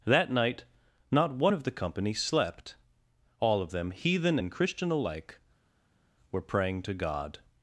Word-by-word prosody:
That - - +5
night 120 -1 +1 0.5
not 145 +1 +4
one 170 +10 +5
of 160 -9 -1
the 130 - -2
company 95 +4 -3
slept. 110 - -1 0.6
All 110 -3 +4
of 90 -1 -7
them, 90 0 -3
heathen 170 - +2
and 90 -10 -1
Christian 180 - -1
alike, 105 - -3 0.9
were - - -2
praying 95 -2 -1
to 100 0 -5
God. 75 -5 -5
110 Hz, 150 wpm, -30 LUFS, 90-155 Hz, 0.9 s, That